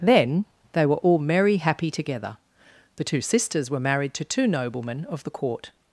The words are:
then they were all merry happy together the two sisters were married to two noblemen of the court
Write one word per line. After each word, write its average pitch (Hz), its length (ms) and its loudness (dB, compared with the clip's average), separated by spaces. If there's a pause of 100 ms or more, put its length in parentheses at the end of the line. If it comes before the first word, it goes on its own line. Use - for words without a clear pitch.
then 175 440 4 (280)
they 160 120 4
were 147 120 4
all 175 220 4
merry 185 380 2
happy 160 340 -2
together 110 460 -8 (600)
the 156 60 -4
two 147 200 -2
sisters 156 480 0
were 135 120 -4
married 139 340 -2
to 151 100 -8
two 262 220 0
noblemen 127 640 -4
of 156 160 -8
the 143 60 -8
court - 400 -6 (220)